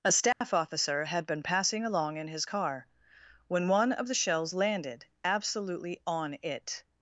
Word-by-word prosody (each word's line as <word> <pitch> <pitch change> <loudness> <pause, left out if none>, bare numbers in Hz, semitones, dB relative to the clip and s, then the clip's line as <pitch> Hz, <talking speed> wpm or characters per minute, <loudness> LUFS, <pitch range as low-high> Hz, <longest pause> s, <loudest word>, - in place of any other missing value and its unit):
A 195 - +5
staff 245 +6 +5
officer 160 -4 +2
had 170 0 -2
been 150 -2 -3
passing 195 +7 +2
along 160 -8 0
in 155 0 -6
his 155 -1 -3
car, 140 -10 -3 0.6
when 180 0 +1
one 210 +6 +5
of 245 - -2
the 260 - -2
shells 160 -4 +2
landed 185 - -1 0.2
absolutely 185 -3 -1
on 160 -4 -3
it. - - -5
175 Hz, 165 wpm, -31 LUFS, 155-200 Hz, 0.6 s, A